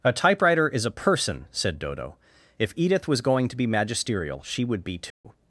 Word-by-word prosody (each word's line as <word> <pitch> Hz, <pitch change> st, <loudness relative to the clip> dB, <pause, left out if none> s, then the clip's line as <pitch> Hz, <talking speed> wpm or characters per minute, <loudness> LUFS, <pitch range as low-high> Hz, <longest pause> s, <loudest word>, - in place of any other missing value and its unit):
"A 125 Hz, -1 st, +4 dB
typewriter 170 Hz, +3 st, +5 dB
is 130 Hz, -6 st, -2 dB
a 120 Hz, -, -1 dB
person," -, -, 0 dB
said -, -, -2 dB
Dodo. 70 Hz, -, -9 dB, 0.4 s
If 110 Hz, -1 st, -1 dB
Edith 180 Hz, +3 st, +1 dB
was 140 Hz, -5 st, +2 dB
going 130 Hz, -1 st, +2 dB
to -, -, -12 dB
be 125 Hz, -1 st, -1 dB
magisterial 105 Hz, -, -2 dB
she 125 Hz, -, -3 dB
would 115 Hz, -7 st, -3 dB
be, 90 Hz, 0 st, -7 dB
too. -, -, -16 dB
120 Hz, 195 wpm, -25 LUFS, 105-135 Hz, 0.4 s, typewriter